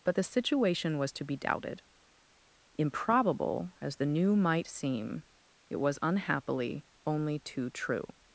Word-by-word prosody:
But 180 -1 +2
the 190 - +2
situation 200 - +2
was 140 -1 0
to 150 - -6
be 140 -1 -3
doubted. - - -3 1.0
Improbable 180 - +2
as 140 - -5
the 135 - +1
new 175 +8 +4
might 165 -4 +4
seem, 130 -6 -4 0.5
it - - -4
was 145 0 +1
unhappily 150 -6 0 0.2
only 150 0 0
too 130 -2 -5
true. - - -3
155 Hz, 135 wpm, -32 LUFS, 140-185 Hz, 1.0 s, new